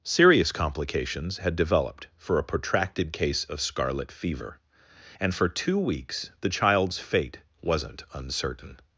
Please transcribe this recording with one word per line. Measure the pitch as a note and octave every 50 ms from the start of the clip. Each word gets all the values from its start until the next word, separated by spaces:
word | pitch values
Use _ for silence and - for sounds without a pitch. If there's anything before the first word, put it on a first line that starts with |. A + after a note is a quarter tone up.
| _
Serious | - - - E3+ F3+ E3 A#2 E2 -
complications | - - E2 D2+ C#2+ D2+ D2 - - C#2+ B1+ - - C#2 D2+ F2+ F#2+
had | - E2 F2+ E2+
developed | E2 E2+ D#2 F#2 D#2+ C2+ A1 - - - - _
for | _ - - F2+ D2+
a | C#2
protracted | - - - - - - G2 F#2+ F#2 _ - F2+ D#2+ -
case | - - D2 C#2 - -
of | - D#2 C#2+
scarlet | - - - - C2+ C2 C2+ C#2 C2 -
fever, | - - - F2 D2+ A#1+ A#1 G#1 - _ _ _ _ _ _ _ - - - - - -
and | G2 F#2 F#2
for | - F#2+ F2
two | - - - F3+ F#3+
weeks | G3+ F#3+ B2+ E2 C2+ C2 - - - - - _ _
the | - G2
child's | F#2 - - G2+ G2+ G2 F#2+ F#2 F#2 -
fate | - - - F#2 D#2 B1 - - _ _ _ _
wasn't | - E2 E2 D#2 C#2+ - C2+ - - _
uncertain. | - C#2+ C2 C2 C2+ - - C2 C2 - - C#2 C#2 - _ _ _